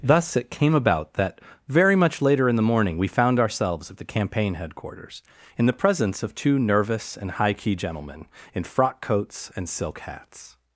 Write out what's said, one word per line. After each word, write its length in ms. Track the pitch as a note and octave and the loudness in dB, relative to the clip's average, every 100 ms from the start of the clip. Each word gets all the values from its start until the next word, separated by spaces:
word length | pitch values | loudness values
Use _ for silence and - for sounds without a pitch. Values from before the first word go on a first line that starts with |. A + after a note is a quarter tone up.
Thus 320 | B2+ D#3+ E3 | 4 4 4
it 140 | - - | -4 -4
came 240 | - D3 | 0 2
about 400 | D#3 A#2 D#2+ D2+ | 4 2 0 -2
that 260 | - F#2+ - - - - | -4 -4 -4 -20 -20 0
very 280 | C#3+ F#3+ | 2 4
much 260 | G3 E3+ - | 4 2 2
later 280 | C#3 C#3 B2+ | 2 4 4
in 60 | |
the 60 | A#2 | 4
morning 360 | A2 A#2 G2+ E2 | 4 2 2 0
we 100 | F#2+ | 0
found 320 | - B2 B2 | 2 2 2
ourselves 520 | A2 - G2 E2 E2 | 0 0 -2 -2 -8
at 60 | - | -16
the 80 | |
campaign 500 | - A2+ G2+ A2 G#2 | -8 -4 -2 -2 -2
headquarters, 680 | E2 E2 - - A2 - - _ _ - - | -4 -8 -12 -14 -14 -18 -20 _ _ -14 0
in 100 | A#2+ | 0
the 60 | |
presence 500 | B2 G3 E3+ G#2 F#2+ | 2 0 2 -2 -2
of 100 | A2 | -8
two 240 | - C#3+ C#3 | -2 0 2
nervous 580 | A2+ G#2 G#2 A2+ - | 2 2 2 -4 -6
and 160 | - G2 | -10 -8
high 220 | - G#2 | 0 0
key 220 | G#2 G#2+ | 0 -2
gentlemen 520 | F#2 F2+ D#2+ D2 D2+ - - - | -2 -4 -6 -12 -16 -20 -20 -10
in 100 | F#2+ | -8
frock 380 | E2+ - C3 - | -4 0 0 -2
coats 500 | - G#2 G#2 - - | -2 -2 -2 -12 -12
and 140 | - F2+ | -10 -8
silk 300 | - E2+ - | -6 -8 -8
hats. 580 | - D2 - - - _ _ | -14 -16 -18 -20 -20 _ _